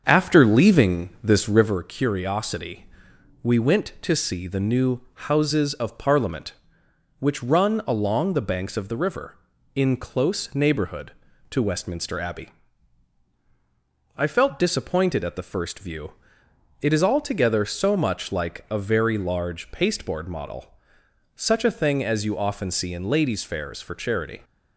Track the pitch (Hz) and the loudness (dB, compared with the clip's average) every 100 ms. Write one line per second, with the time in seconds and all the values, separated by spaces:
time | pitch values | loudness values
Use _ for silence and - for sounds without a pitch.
0 | - 160 - 170 117 113 196 175 101 87 | 6 4 8 8 8 8 8 8 6 2
1 | 87 - 107 101 - 107 107 95 - - | -6 -8 4 4 6 4 4 0 -6 -4
2 | 127 98 90 104 - 87 85 87 - - | -2 -2 -2 -4 -4 -8 -10 -14 -18 -20
3 | - - - - 117 120 117 202 - - | -20 -20 -20 -6 2 2 4 2 0 -10
4 | - 160 - 87 90 95 101 123 131 123 | -2 -2 -2 -6 -4 -2 0 2 0 -2
5 | - - - 151 151 151 143 - 113 - | -8 -18 -2 0 2 0 0 -2 -8 -4
6 | 139 143 104 78 - - _ _ _ _ | 2 2 2 -6 -12 -18 _ _ _ _
7 | _ _ 139 - 123 165 202 220 - 110 | _ _ -4 -2 0 2 2 0 -2 0
8 | 104 110 185 160 98 92 95 - 98 117 | 2 0 0 -2 -2 -4 -4 -6 -6 -4
9 | 180 - - - _ _ _ - 135 127 | -4 -6 -14 -18 _ _ _ -2 0 0
10 | - 127 147 208 - 139 147 127 90 73 | -2 0 0 -2 -6 0 0 0 -2 -6
11 | 71 - _ _ - 135 104 90 - 85 | -14 -20 _ _ -6 -2 -2 -2 -6 -8
12 | - 87 87 82 73 _ _ _ _ _ | -6 -6 -6 -8 -14 _ _ _ _ _
13 | _ _ _ _ _ _ _ _ _ _ | _ _ _ _ _ _ _ _ _ _
14 | _ - 151 - 269 - 175 - - 180 | _ -4 0 2 2 2 0 0 -2 0
15 | 185 110 87 87 - 95 87 - 90 78 | 2 0 -4 -8 -6 -6 -6 -8 -10 -10
16 | 76 - _ _ _ _ _ _ 143 151 | -12 -16 _ _ _ _ _ _ 0 2
17 | 185 285 - 208 117 107 104 - 196 202 | 2 0 -2 0 2 2 -2 -2 0 2
18 | 117 101 - 92 85 - _ 107 98 110 | 0 -2 -4 -4 -4 -8 _ -6 0 0
19 | 113 107 92 90 87 85 - - 202 - | 2 -2 -2 -2 -4 -8 -14 -4 -2 -2
20 | - 80 85 82 71 - - _ _ _ | -6 -8 -8 -10 -10 -12 -16 _ _ _
21 | _ _ _ - - 220 233 - 151 139 | _ _ _ -10 -2 0 0 0 0 0
22 | 107 110 104 101 101 - 95 - 90 87 | 0 -2 -2 -2 -4 -4 -6 -4 -6 -6
23 | 92 156 147 101 - 78 71 - - 87 | -2 0 0 -4 -6 -8 -8 -12 -14 -8
24 | - 107 76 55 _ _ _ | -4 -4 -4 -14 _ _ _